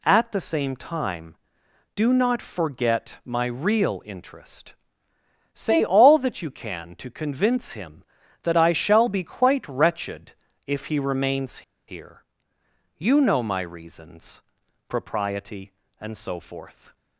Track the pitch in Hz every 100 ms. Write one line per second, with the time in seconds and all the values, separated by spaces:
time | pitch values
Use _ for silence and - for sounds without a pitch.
0 | 151 202 233 196 - 151 139 131 - 165
1 | 113 85 82 - _ _ _ _ _ -
2 | 226 254 247 240 - - 160 131 120 113
3 | - - - 120 123 120 170 220 151 95
4 | 104 95 - 82 - - - _ _ _
5 | _ _ _ _ _ - - 220 214 196
6 | 254 302 247 - 156 - 113 90 85 90
7 | 127 - 151 135 208 247 - 110 82 80
8 | _ _ _ _ 165 165 165 165 - 214
9 | 233 190 175 - 262 277 - 131 160 -
10 | - 80 85 _ _ _ - 143 - 151
11 | 139 135 135 135 135 - - _ _ 87
12 | 78 82 _ _ _ _ _ _ _ _
13 | 185 285 254 143 110 95 87 85 82 -
14 | 80 82 - - _ _ _ _ _ 123
15 | - 107 101 101 - 101 95 _ _ _
16 | 110 110 - 90 - 85 82 - - _
17 | _